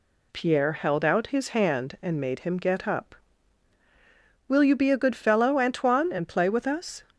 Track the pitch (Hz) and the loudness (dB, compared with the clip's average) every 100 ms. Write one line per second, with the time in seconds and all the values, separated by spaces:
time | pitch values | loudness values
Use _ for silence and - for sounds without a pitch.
0 | _ _ _ - 170 151 143 156 160 147 | _ _ _ -6 0 2 0 -2 -2 0
1 | 156 190 226 277 254 233 190 135 131 - | 2 0 0 -4 -2 0 0 0 -6 -8
2 | 185 156 131 131 175 180 180 185 - 165 | -6 -4 -4 -4 -4 -2 -2 -2 -4 -6
3 | - - _ _ _ _ _ _ _ _ | -6 -20 _ _ _ _ _ _ _ _
4 | _ _ _ _ _ 277 277 269 269 269 | _ _ _ _ _ 4 4 4 2 2
5 | 262 233 220 220 240 285 247 - 254 254 | 0 0 2 2 2 2 0 0 0 2
6 | 349 185 165 - 180 233 262 311 - - | 0 -4 -4 0 0 0 -2 -6 -8 -18
7 | _ | _